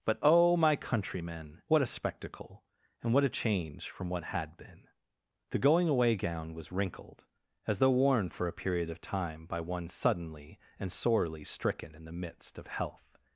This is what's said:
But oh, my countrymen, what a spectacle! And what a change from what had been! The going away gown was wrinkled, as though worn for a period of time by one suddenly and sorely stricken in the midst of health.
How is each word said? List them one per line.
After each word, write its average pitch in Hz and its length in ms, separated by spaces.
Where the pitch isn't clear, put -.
But 110 180
oh, 175 360
my 156 180
countrymen, 85 920
what 151 160
a - 80
spectacle! - 720
And 117 100
what 139 100
a 139 60
change 85 600
from 90 200
what 87 160
had 80 320
been! - 300
The 107 80
going 160 280
away 123 280
gown 82 380
was 80 180
wrinkled, - 540
as 101 120
though 131 120
worn 127 380
for 90 180
a 85 60
period 87 360
of 82 120
time 82 440
by 85 140
one 87 280
suddenly 85 720
and 95 120
sorely 85 520
stricken - 500
in 80 120
the 80 60
midst 87 460
of 85 100
health. - 500